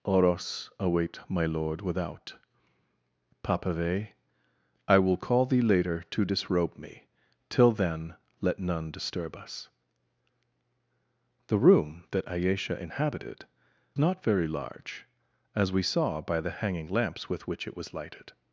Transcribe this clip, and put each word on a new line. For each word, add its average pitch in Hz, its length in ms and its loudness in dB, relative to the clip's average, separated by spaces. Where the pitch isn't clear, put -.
Oros, 92 760 2
await 85 400 0
my 87 160 2
lord 80 360 -2
without. 87 540 -6
Papave, 90 640 -2
I 98 120 8
will 92 180 4
call 123 280 0
thee 127 160 2
later 90 480 2
to 104 160 0
disrobe 90 520 0
me. - 280 -18
Till 120 220 6
then 82 440 -2
let 90 200 0
none 82 320 -2
disturb 85 440 -8
us." - 340 -16
The 104 100 2
room 92 540 6
that - 160 -2
Ayesha 90 540 -2
inhabited 87 640 -6
not 170 260 0
very 95 240 2
large, - 580 -8
as 98 160 2
we 95 120 2
saw 101 380 0
by 82 200 -2
the 82 100 -4
hanging 85 380 -4
lamps 104 400 -4
with - 180 -6
which - 200 -6
it - 100 -10
was 85 160 -10
lighted. - 400 -12